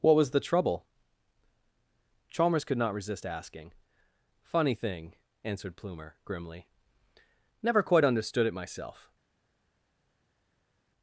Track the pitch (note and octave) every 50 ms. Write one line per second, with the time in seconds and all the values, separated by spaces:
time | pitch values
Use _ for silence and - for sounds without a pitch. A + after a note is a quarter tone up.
0 | - D#3 D#3 D3+ D3+ B2+ B2+ C#3+ - - - F3 E3+ A2 F2 - _ _ _ _
1 | _ _ _ _ _ _ _ _ _ _ _ _ _ _ _ _ _ _ _ _
2 | _ _ _ _ _ _ - - E3 F3 E3+ D#3 - - C3+ A#2+ A#2 A2 G2 G#2
3 | F#2 G#2 G#2 F2+ - F#2 E2+ E2 D#2+ - - D#2+ D#2+ - - - _ _ _ _
4 | _ _ _ _ _ _ _ _ _ _ - E3+ D#3 C#3+ A#2+ - - G#2 F#2 E2
5 | D#2+ E2+ - _ _ _ _ _ - G#2+ G2+ - - F#2 E2+ - - G2 F2+ D#2+
6 | D#2 D#2+ - _ _ - G2 F2 E2+ E2 E2 F2 - _ _ _ _ _ _ _
7 | _ _ _ - _ _ _ _ _ _ _ _ - A3+ A#3 G#3+ - - F#3 E3
8 | C#3+ C3+ A#2+ A2+ G#2 - - B2+ A2+ A2+ F2 F#2 F2 - - - D2 - - -
9 | - _ _ _ _ _ _ _ _ _ _ _ _ _ _ _ _ _ _ _
10 | _ _ _ _ _ _ _ _ _ _ _ _ _ _ _ _ _ _ _ _